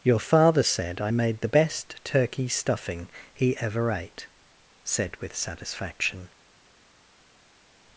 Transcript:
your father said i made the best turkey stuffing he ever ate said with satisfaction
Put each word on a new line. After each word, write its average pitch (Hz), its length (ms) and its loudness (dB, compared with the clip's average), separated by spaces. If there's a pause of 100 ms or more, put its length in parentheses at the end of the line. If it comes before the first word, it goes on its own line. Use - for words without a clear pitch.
your 120 160 4
father 160 440 6
said 87 360 -2
i 104 120 -2
made 117 320 0
the 113 80 -2
best - 580 0
turkey 131 440 0
stuffing 90 600 -4 (240)
he 127 260 0
ever 117 320 -2
ate 92 360 -8 (580)
said - 320 -4
with - 180 -10
satisfaction - 960 -6 (1700)